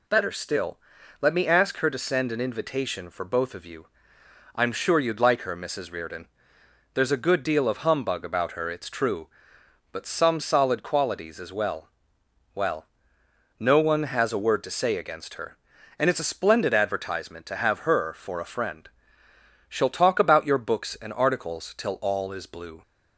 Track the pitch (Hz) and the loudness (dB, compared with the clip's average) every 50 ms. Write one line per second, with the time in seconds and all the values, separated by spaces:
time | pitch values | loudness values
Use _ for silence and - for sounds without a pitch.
0 | _ _ 208 220 202 190 170 - - - 151 123 92 85 - _ _ _ - - | _ _ 2 2 2 0 -6 -8 -4 -2 0 0 0 -4 -6 _ _ _ -20 -20
1 | - - - _ - 147 165 175 175 135 165 175 196 185 - - - 156 139 127 | -20 -20 -8 _ 0 2 2 2 4 6 6 4 4 2 -2 -2 -2 -2 -2 -2
2 | - - 135 131 131 120 113 113 127 131 117 113 104 - - 135 135 123 - 98 | -4 -2 0 0 0 0 -2 -2 -4 -4 -4 -6 -8 -4 -4 -4 -4 -4 -6 -8
3 | 90 87 - - 92 92 120 123 131 120 - 95 80 87 82 80 80 _ _ _ | -10 -12 -10 -10 -6 0 0 0 0 0 -6 -14 -14 -14 -16 -16 -16 _ _ _
4 | _ _ _ _ - - - - - - _ 113 120 120 113 - - - 170 156 | _ _ _ _ -20 -20 -20 -20 -20 -12 _ 0 0 0 0 -2 2 2 2 4
5 | 135 117 110 107 120 123 123 117 - 95 87 87 90 87 - 101 90 82 85 85 | 2 0 0 4 4 4 4 4 -2 -8 -8 -8 -8 -10 -8 -10 -10 -10 -8 -10
6 | 85 80 82 82 82 _ _ _ _ _ _ _ _ _ _ _ _ _ _ 135 | -8 -8 -10 -12 -14 _ _ _ _ _ _ _ _ _ _ _ _ _ _ 0
7 | 131 120 143 127 117 170 180 151 127 160 151 147 135 113 104 - - 160 160 147 | 2 2 0 0 2 2 2 2 2 0 0 2 2 0 -2 0 2 0 2 2
8 | 113 98 90 85 85 85 87 90 87 82 - 90 85 85 85 - - - - - | 0 -4 -4 -4 -6 -4 -2 -2 -2 -2 -4 -6 -6 -6 -6 -8 -12 -14 -4 -2
9 | 139 123 101 82 80 _ _ _ _ _ - - _ _ _ _ _ _ _ 95 | -2 0 0 -4 -6 _ _ _ _ _ -20 -20 _ _ _ _ _ _ _ -10
10 | - - - - 165 165 165 156 - - 160 143 139 131 123 104 - - - 143 | -8 -8 -2 2 2 2 2 2 -2 2 4 4 4 4 2 -2 -2 -2 0 2
11 | 139 123 101 82 82 80 78 82 90 85 92 104 107 98 80 80 - _ _ _ | 2 0 -2 -6 -8 -14 -12 -12 -12 -8 -4 -2 -2 -2 -2 -6 -10 _ _ _
12 | _ _ _ _ _ _ _ _ _ _ _ 98 98 92 78 78 - _ _ _ | _ _ _ _ _ _ _ _ _ _ _ -2 -2 -2 -2 -4 -10 _ _ _
13 | _ _ _ _ _ _ _ _ _ _ _ _ 127 123 139 156 156 156 151 151 | _ _ _ _ _ _ _ _ _ _ _ _ 2 4 4 6 4 4 0 0
14 | 151 123 127 123 117 110 113 101 101 113 107 101 - 92 - - - 120 107 90 | -2 -2 0 0 0 0 0 0 2 2 2 2 -2 -8 -6 -4 -2 -2 -2 -2
15 | 82 - 80 80 - - - - 80 82 - _ _ _ _ _ - - - - | -4 -8 -12 -12 -12 -14 -12 -12 -12 -14 -14 _ _ _ _ _ -20 -20 -4 0
16 | 147 175 175 - 160 - - _ - 202 220 240 190 131 113 107 104 101 101 - | 2 2 2 0 -4 -6 -4 _ 4 4 4 6 4 4 4 4 2 2 -2 -6
17 | - - 85 82 82 - 82 82 85 - - 98 117 113 104 - - 160 160 117 | -4 -4 -4 -4 -4 -8 -16 -16 -10 -8 -6 0 0 0 0 0 0 0 2 2
18 | 80 80 82 - - - 90 85 85 - - 123 117 95 76 78 _ - _ _ | 0 -4 -8 -10 -8 -6 -6 -6 -6 -6 -4 -4 -4 -4 -6 -10 _ -20 _ _
19 | _ _ _ _ _ _ _ _ _ _ _ _ _ _ - - 139 127 - - | _ _ _ _ _ _ _ _ _ _ _ _ _ _ -2 0 0 0 4 6
20 | 175 190 185 - 196 160 156 151 - 143 139 131 113 120 113 104 - - - - | 4 6 6 4 6 6 6 6 6 4 0 0 2 0 -2 -2 -2 -10 -12 -12
21 | - 107 107 113 127 135 131 120 - 85 85 82 - - - - - 107 95 - | -12 -10 0 2 2 2 2 0 -4 -8 -8 -8 -10 -14 -14 -6 -4 -4 -4 -2
22 | - 98 98 98 95 95 98 95 87 - - 87 87 85 80 80 _ _ _ _ | -2 -2 0 0 -2 -4 -6 -10 -10 -12 -12 -12 -12 -12 -14 -16 _ _ _ _
23 | _ _ _ | _ _ _